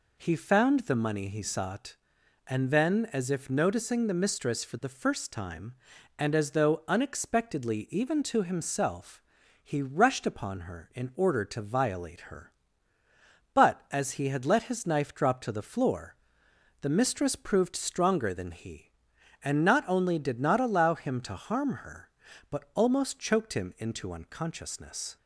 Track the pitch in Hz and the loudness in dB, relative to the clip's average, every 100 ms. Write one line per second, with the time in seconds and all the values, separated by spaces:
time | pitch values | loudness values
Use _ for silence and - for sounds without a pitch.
0 | _ _ - 160 - 202 254 277 214 123 | _ _ -2 -2 4 4 6 2 2 0
1 | 113 104 98 104 95 - 92 98 - - | 2 -2 -4 -6 -4 -4 -4 -8 -14 -20
2 | _ _ _ _ - 131 131 151 160 208 | _ _ _ _ -4 -2 4 4 4 2
3 | 226 135 127 139 - 135 175 220 - 240 | 0 -4 -2 -4 0 2 2 0 -2 -2
4 | 226 175 202 - 123 113 - 117 135 - | 0 0 0 -2 -2 -2 -6 -8 -10 -2
5 | 269 285 - - 92 82 104 127 _ - | -2 -2 -6 -8 -8 -8 -12 -16 _ -20
6 | - - 147 156 147 156 151 156 - 196 | -20 -4 0 2 2 4 4 2 0 0
7 | 277 - - 233 226 151 117 107 - 165 | 0 -4 -2 -2 0 -6 -2 -4 -4 -4
8 | 254 302 269 226 175 180 - - 156 90 | 0 -2 0 -2 0 -4 -4 -2 -2 -2
9 | - - _ _ _ _ - 143 135 143 | -14 -20 _ _ _ _ -6 -4 -2 4
10 | 247 - - - 101 95 85 85 - 120 | 4 4 -4 -4 -8 -6 -10 -14 -12 -8
11 | 127 131 190 131 98 120 101 127 127 92 | -8 0 2 2 -2 -6 -4 -2 0 -2
12 | 85 85 - 73 - _ _ _ _ _ | -8 -14 -16 -16 -16 _ _ _ _ _
13 | _ _ _ _ _ 269 208 - _ 139 | _ _ _ _ _ 6 6 6 _ -4
14 | 139 - 135 135 131 226 - 240 - 147 | -2 -2 -2 -2 2 2 2 -6 0 0
15 | 143 - 139 127 - 107 - - 247 90 | 0 0 0 2 -4 -6 -6 0 0 0
16 | 80 _ _ _ _ _ _ _ 139 165 | -8 _ _ _ _ _ _ _ 0 2
17 | 254 - 277 - - 190 180 - - - | 2 2 -2 -2 0 0 0 -4 -6 0
18 | 180 185 107 90 90 82 98 78 _ _ | 2 2 0 -4 -8 -10 -16 -16 _ _
19 | _ _ _ _ 139 147 170 269 226 185 | _ _ _ _ 0 4 6 4 4 0
20 | 180 165 139 117 147 226 254 190 165 165 | 2 0 -2 0 2 2 2 4 4 2
21 | 143 127 - 92 - 240 285 131 87 - | -4 -6 -6 -12 -4 -2 -2 -4 -10 -18
22 | - _ - - _ 143 - - 240 269 | -20 _ -20 -20 _ -8 -4 2 4 4
23 | 269 - - 220 220 120 92 - 113 110 | 0 -6 0 0 0 -4 -6 -6 -6 -6
24 | 95 85 80 - 165 - - - 71 - | -8 -10 -12 -8 -8 -6 -12 -12 -12 -10
25 | - - | -12 -12